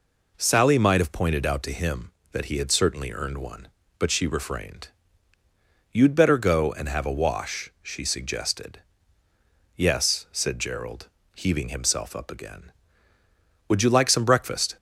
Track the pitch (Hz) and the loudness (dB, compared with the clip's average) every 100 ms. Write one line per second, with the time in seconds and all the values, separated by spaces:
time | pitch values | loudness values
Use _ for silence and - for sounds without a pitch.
0 | _ _ _ _ - 117 127 143 104 95 | _ _ _ _ 2 4 6 6 6 4
1 | 85 - 85 76 73 67 67 65 85 65 | 2 0 0 0 -2 -4 -6 -4 -4 -4
2 | - _ _ - - 71 69 - 92 71 | -10 _ _ -8 -6 -6 -2 2 2 0
3 | 65 57 69 69 65 50 - _ _ _ | -10 -8 -8 -8 -10 -12 -18 _ _ _
4 | 85 - 82 76 - 64 50 - - _ | -2 0 -2 -4 -6 -10 -10 -16 -20 _
5 | _ _ _ _ _ _ _ _ _ 113 | _ _ _ _ _ _ _ _ _ 4
6 | 139 147 156 139 101 82 76 - 71 76 | 6 8 6 6 4 4 2 -2 -6 -4
7 | 73 67 78 52 - - - _ - - | -4 0 -2 -2 -8 -10 -12 _ -14 -10
8 | 64 - 65 58 - - - - _ _ | -6 -6 -6 -6 -6 -8 -10 -18 _ _
9 | _ _ _ _ _ _ _ - 90 64 | _ _ _ _ _ _ _ 0 0 2
10 | - - - - - 62 64 60 58 58 | -2 -2 -6 -4 -4 -4 -6 -8 -10 -12
11 | - _ _ - 95 76 64 67 - - | -18 _ _ -6 -2 -2 -4 -4 -2 -2
12 | - - - - 52 50 - _ _ _ | -6 -12 -12 -14 -14 -18 -20 _ _ _
13 | _ _ _ _ _ _ _ 104 120 127 | _ _ _ _ _ _ _ 2 6 4
14 | 131 - 117 127 - - - - | 4 2 4 2 2 -6 -6 -4